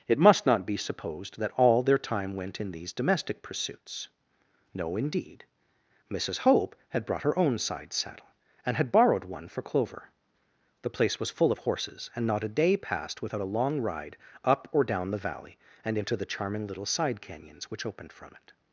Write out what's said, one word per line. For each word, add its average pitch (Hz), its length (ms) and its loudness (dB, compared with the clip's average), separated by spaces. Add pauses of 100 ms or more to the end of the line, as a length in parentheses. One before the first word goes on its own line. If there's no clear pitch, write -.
It 117 120 4
must 185 260 8
not 104 200 4
be 101 120 -2
supposed - 600 -8
that 107 160 -2
all 123 280 6
their 135 140 6
time 98 380 -2
went 95 240 -6
in 101 120 -4
these 85 220 -10
domestic - 480 0
pursuits. - 680 -10 (640)
No, 85 220 -4
indeed. 120 500 -4 (640)
Missus 95 300 -4
Hope 180 360 4 (140)
had 143 160 -2
brought 90 180 -4
her 147 140 2
own 151 200 2
side 76 360 -6
saddle, - 340 -8 (380)
and 123 120 0
had 131 140 0
borrowed 165 340 6
one 82 220 -10
for - 140 -6
Clover; - 480 -2 (720)
the 120 80 -4
place - 300 0
was - 120 -4
full 156 200 4
of 110 100 0
horses, - 560 -6
and 117 120 0
not 107 160 0
a 110 60 -4
day 160 280 2
passed 87 460 -6
without 110 180 -4
a 95 120 -4
long 135 300 0
ride 78 360 -6 (280)
up 131 280 2
or 147 100 4
down 98 300 0
the 107 60 -2
valley, 87 400 -8 (260)
and 110 120 0
into 107 200 0
the 98 100 -4
charming 104 400 -4
little 98 200 -6
side 131 340 -2
canyons 78 500 -16
which - 160 -8
opened 82 260 -10
from - 220 -20
it. - 180 -20 (200)